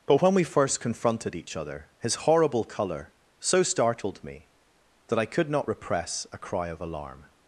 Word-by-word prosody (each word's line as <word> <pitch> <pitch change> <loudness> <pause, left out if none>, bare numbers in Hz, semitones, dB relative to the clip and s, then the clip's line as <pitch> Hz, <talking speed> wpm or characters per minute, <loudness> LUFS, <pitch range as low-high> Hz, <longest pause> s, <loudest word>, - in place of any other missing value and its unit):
But 140 +1 +6
when 185 +1 +7
we 190 -2 +5
first 145 -4 +2
confronted 115 -3 -2
each 85 - -9
other, - - -9
his 115 -2 -1
horrible 155 -7 +5
color - - -6 0.3
so 185 0 +4
startled 115 - 0
me, 70 -2 -15 0.6
that 115 - +1
I 110 - +2
could 155 +8 -1
not 145 -6 -1
repress 110 - -3
a - - -12
cry 85 - -5
of 85 +2 -10
alarm. 75 -4 -10
115 Hz, 175 wpm, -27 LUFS, -, 0.6 s, when